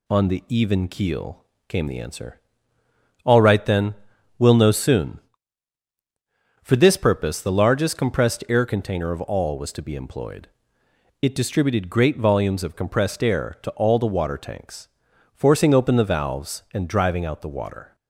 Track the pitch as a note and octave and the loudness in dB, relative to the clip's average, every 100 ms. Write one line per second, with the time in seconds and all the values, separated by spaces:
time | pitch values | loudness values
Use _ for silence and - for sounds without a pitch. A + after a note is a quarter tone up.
0 | _ G2+ F#2+ F#2 - A#2 G#2+ G2 F2+ - | _ 0 2 -2 -2 -2 0 0 -2 -4
1 | F#2 C2+ G1+ - _ _ _ F#2+ D2+ B1 | -4 -4 -8 -16 _ _ _ -6 -4 -8
2 | A#1 - A#1 - _ _ _ _ _ _ | -12 -14 -16 -18 _ _ _ _ _ _
3 | _ _ B2+ A#2+ A2 G#2 - G2+ G#2 G#2 | _ _ 4 6 6 4 2 0 0 -6
4 | - _ _ _ A#2+ A#2 A2 G#2 - A#2 | -20 _ _ _ 6 6 6 4 2 0
5 | C2+ - _ _ _ _ _ _ _ _ | 0 -10 _ _ _ _ _ _ _ _
6 | _ _ _ _ _ _ - B2+ F3+ F#3 | _ _ _ _ _ _ -2 4 4 4
7 | A#2 F#2 D#2 - G2 F#2+ G#2+ C3+ D#3+ - | 0 0 -4 -4 -2 2 4 2 -2 -2
8 | C3 - A#2+ - - A#2+ B2 G#2 - F#2 | -4 0 -2 -2 -2 -2 0 -4 -4 -6
9 | E2+ E2+ - G2 E2 C#2 C#2 - D2+ C#2+ | -4 -6 -4 -2 -2 -4 -8 -10 -10 -10
10 | C2 C2 A1+ G1+ - _ _ _ _ _ | -10 -12 -12 -14 -20 _ _ _ _ _
11 | _ _ C3+ - A#2+ - C#3 A#2 F2+ A2+ | _ _ -4 -2 -2 0 0 0 -2 0
12 | C3 D3 A2 G2+ G2+ F#2+ F2+ - F2+ A#2 | 0 2 2 2 2 -2 -6 -8 -4 -2
13 | F#2+ - A#2+ F2 A#1 - - - G#2+ A#2 | -4 -2 -2 -2 -4 -10 -12 -2 0 2
14 | A2+ F#2 D2+ C#2 - G1+ - - - _ | 0 -2 -4 -6 -12 -16 -16 -20 -20 _
15 | _ _ _ _ C3+ D3+ D#3 C3 B2+ B2 | _ _ _ _ 2 4 4 4 4 0
16 | G2+ E2 C#2+ C2+ C#2 - _ G#2 F2 G#2+ | 2 -2 -2 -8 -10 -16 _ -8 -4 0
17 | F#2 F2 E2+ D2 D#2+ C2+ G#1 - - _ | 0 -2 -6 -8 -10 -10 -10 -14 -20 _